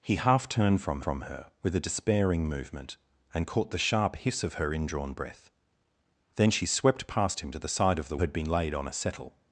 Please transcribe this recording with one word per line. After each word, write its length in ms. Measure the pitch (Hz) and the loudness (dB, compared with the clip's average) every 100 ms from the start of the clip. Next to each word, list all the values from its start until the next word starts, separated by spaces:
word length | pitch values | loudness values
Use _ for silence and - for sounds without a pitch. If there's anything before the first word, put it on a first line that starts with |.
He 140 | - | 2
half 340 | 98 127 127 - | 2 6 4 4
turned 320 | 117 104 95 | 2 4 4
from 200 | - 71 | 2 -2
from 200 | 73 69 | -2 -4
her, 280 | - 67 - _ | -6 -12 -14 _
with 120 | 98 | -2
a 60 | 87 | 0
despairing 680 | - - - 104 95 85 78 | -2 -4 2 4 4 2 0
movement, 500 | 69 64 71 69 - _ _ _ | -4 -6 -10 -12 -16 _ _ _
and 140 | 85 82 | -4 0
caught 240 | 117 - | -2 -2
the 80 | - | -2
sharp 380 | - 110 101 - | 0 2 0 -2
hiss 260 | 131 - | -4 -4
of 120 | 90 | -6
her 180 | - 76 | -2 -2
indrawn 400 | 78 76 76 69 | 0 -2 -4 -6
breath. 380 | 67 69 - _ _ _ _ _ _ _ _ _ | -8 -10 -12 _ _ _ _ _ _ _ _ _
Then 160 | - 107 | 2 2
she 160 | - 90 | 4 -2
swept 400 | - 131 131 - | 4 2 2 -4
past 340 | - 98 - | 0 0 -2
him 100 | 73 | -8
to 60 | 78 | -8
the 100 | - | -6
side 300 | - 95 92 | 2 2 2
of 100 | 73 | -2
the 80 | 73 | -2
had 160 | 82 | -2
been 160 | 82 78 | -2 0
laid 240 | 82 80 | 0 0
on 140 | 73 69 | -4 -6
a 60 | |
settle. 420 | - 92 - 131 _ _ | -6 -6 -6 -16 _ _